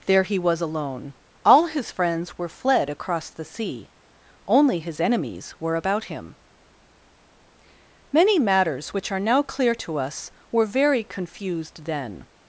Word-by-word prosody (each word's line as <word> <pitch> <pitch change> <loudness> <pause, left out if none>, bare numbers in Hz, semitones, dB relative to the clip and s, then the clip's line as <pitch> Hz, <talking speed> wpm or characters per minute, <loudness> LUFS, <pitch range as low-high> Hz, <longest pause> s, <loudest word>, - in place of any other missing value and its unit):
There 190 0 +6
he 195 0 -2
was 175 -1 +1
alone; 145 -4 -5 0.3
all 315 +5 +9
his 305 -6 -5
friends 175 -1 -2
were 175 -1 -6
fled 255 - +1
across 165 +2 -4
the 160 - -11
sea; 225 +6 -8 0.6
only 280 -11 +5
his 165 -1 -9
enemies 240 -1 -2
were 165 0 -2
about 195 +6 -1
him. - - -11 1.7
Many 360 +6 +5
matters 190 - +1
which 195 0 -4
are 190 - -1
now 240 +8 +3
clear 255 -4 0
to 165 -9 -6
us 135 +2 -5 0.2
were 225 -1 +4
very 265 +3 +2
confused 175 -4 -8
then. 140 - -7
185 Hz, 145 wpm, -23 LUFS, 160-235 Hz, 1.7 s, all